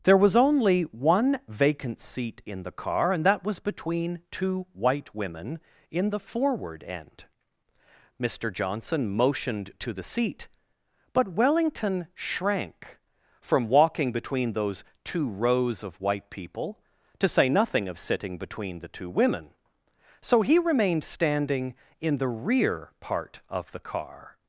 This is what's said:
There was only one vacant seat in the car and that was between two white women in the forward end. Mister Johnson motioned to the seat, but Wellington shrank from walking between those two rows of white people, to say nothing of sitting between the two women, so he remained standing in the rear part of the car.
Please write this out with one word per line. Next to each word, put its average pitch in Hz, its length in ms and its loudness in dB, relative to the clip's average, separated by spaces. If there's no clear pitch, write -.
There 190 140 8
was 190 180 6
only 240 460 6
one 175 640 2
vacant 131 540 0
seat - 420 -8
in 95 200 -8
the - 80 -8
car 104 420 0
and 160 100 -2
that 196 200 2
was 190 160 -4
between 170 640 -4
two 185 420 -2
white 127 400 -2
women 98 460 -6
in 185 180 0
the 202 100 -4
forward 180 640 -4
end. 85 420 -10
Mister 117 320 -4
Johnson 107 600 -2
motioned 110 680 0
to 117 160 -6
the 92 120 -6
seat, - 440 -4
but 208 220 0
Wellington 226 800 0
shrank - 840 -4
from 127 260 2
walking 139 460 4
between 120 400 -2
those 104 320 -2
two 156 240 -2
rows 120 560 0
of 92 160 -12
white 98 300 -2
people, 113 500 -10
to 185 100 2
say 139 220 4
nothing 135 400 2
of 87 100 -10
sitting 92 380 -4
between 92 420 -8
the 87 80 -12
two 90 220 -10
women, 95 400 0
so 233 200 2
he 285 180 4
remained 226 440 2
standing 143 720 -2
in 151 180 0
the 131 100 0
rear 120 640 -2
part - 480 -6
of 92 220 -6
the 95 80 -10
car. 71 560 -10